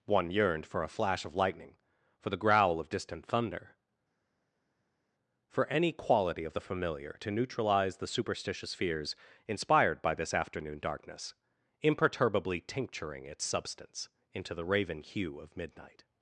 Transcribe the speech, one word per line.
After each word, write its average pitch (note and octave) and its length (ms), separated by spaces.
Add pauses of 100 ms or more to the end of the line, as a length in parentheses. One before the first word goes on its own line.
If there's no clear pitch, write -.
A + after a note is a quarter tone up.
One F#2 260
yearned F2+ 340
for F#2 160
a D#2+ 60
flash F#2+ 380
of D#2+ 100
lightning, F#2 420 (400)
for - 140
the F#2 60
growl G2 420
of D#2 100
distant F2 360
thunder, A2+ 500 (1700)
for - 180
any D#3+ 240
quality F2+ 540
of D#2+ 100
the E2+ 80
familiar D#2+ 600
to - 100
neutralize G#2 680
the F2+ 100
superstitious - 640
fears D#2 460 (280)
inspired G#2+ 560
by D#2+ 140
this D#2+ 180
afternoon D#2 460
darkness, - 540 (480)
imperturbably G#2 800
tincturing D2+ 640
its D2 180
substance - 640 (260)
into F#2 220
the E2 100
raven F2 380
hue D#2 380
of D#2+ 160
midnight. - 480 (180)